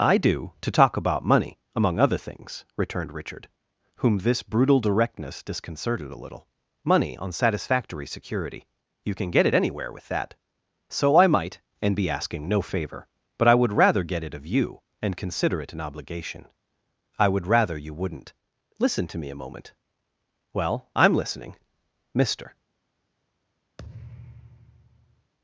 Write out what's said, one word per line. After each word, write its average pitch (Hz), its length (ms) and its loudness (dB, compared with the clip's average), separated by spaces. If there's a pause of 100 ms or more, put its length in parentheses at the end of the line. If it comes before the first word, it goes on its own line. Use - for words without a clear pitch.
"I 151 160 4
do 90 440 2
to - 100 -4
talk 135 260 6
about 82 260 0
money, 113 360 2 (160)
among 98 240 2
other 123 180 4
things," - 480 -12 (100)
returned 85 380 -4
Richard, - 340 -12 (500)
whom 110 200 2
this 113 240 0
brutal 131 380 2
directness 101 640 -2
disconcerted 90 680 -6
a 67 80 -12
little, - 300 -14 (360)
"money 139 340 2
on 92 140 -6
satisfactory 104 760 -2
security." 82 580 -8 (400)
"You 101 80 -2
can 92 160 -4
get 175 160 4
it 127 100 2
anywhere 73 380 -2
with - 160 -18
that." 76 280 -6 (520)
"So 143 300 4
I 190 100 8
might, 92 320 0 (220)
and 101 160 2
be 90 120 0
asking 73 380 -6
no 101 140 2
favor; - 460 -6 (280)
but 117 100 2
I 117 80 8
would 123 200 4
rather 139 280 4
get 82 220 -2
it 76 100 -8
of 73 120 -12
you, 92 340 -2 (220)
and 98 160 -2
consider 95 420 -2
it 71 140 -10
an 80 80 -6
obligation." 76 680 -10 (680)
"I 104 100 6
would 95 180 0
rather 101 300 4
you 76 160 -8
wouldn't." 80 400 -6 (460)
"Listen 214 300 0
to - 100 -8
me 76 100 -6
a 69 140 -10
moment." 65 320 -14 (800)
"Well, 92 420 -2
I'm 180 180 6
listening." 76 440 -4 (560)
Mister. - 420 -2 (3000)